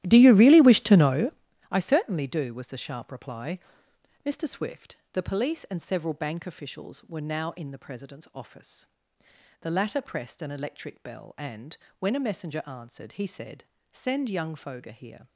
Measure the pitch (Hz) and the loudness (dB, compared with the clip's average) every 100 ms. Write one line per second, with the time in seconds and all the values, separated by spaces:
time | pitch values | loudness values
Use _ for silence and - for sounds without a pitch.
0 | 180 233 254 202 247 330 254 233 - 190 | 8 10 10 10 10 10 8 6 8 6
1 | 143 135 240 _ _ _ _ 196 - 302 | 6 2 -4 _ _ _ _ -4 2 0
2 | - 170 135 160 127 117 123 127 - 127 | 0 -6 -4 -4 -4 -8 -12 -12 -10 -10
3 | - 127 - 117 123 180 _ _ _ _ | -10 -14 -12 -10 -8 -10 _ _ _ _
4 | _ _ 285 285 285 - 156 - _ - | _ _ -8 -6 -6 -6 -8 -10 _ -20
5 | _ - - 196 269 320 - 175 - 185 | _ -6 -4 -2 -2 -4 -8 -10 -4 -4
6 | 160 143 151 170 180 - 143 - - - | -4 -4 -6 -6 -10 -12 -14 -14 -14 -16
7 | - 160 151 156 160 - 143 135 - 123 | -12 -10 -6 -6 -6 -8 -14 -14 -14 -14
8 | 135 139 - 135 120 - - - - _ | -14 -18 -16 -16 -16 -18 -16 -18 -20 _
9 | _ _ _ _ _ _ 165 175 208 285 | _ _ _ _ _ _ -4 -2 -2 -4
10 | - 147 120 - 147 143 143 - 151 _ | -6 -10 -10 -12 -10 -8 -10 -10 -16 _
11 | 120 113 107 - 143 107 135 - _ _ | -16 -16 -18 -12 -12 -12 -14 -18 _ _
12 | 190 269 254 185 165 151 - 127 120 - | -4 -2 -4 -6 -8 -10 -10 -14 -16 -16
13 | 113 - 202 - 113 - _ _ _ - | -16 -10 -10 -8 -14 -16 _ _ _ -10
14 | 254 277 262 185 160 156 147 127 117 110 | -6 -4 -4 -4 -6 -8 -12 -12 -14 -16
15 | 120 - - | -18 -18 -20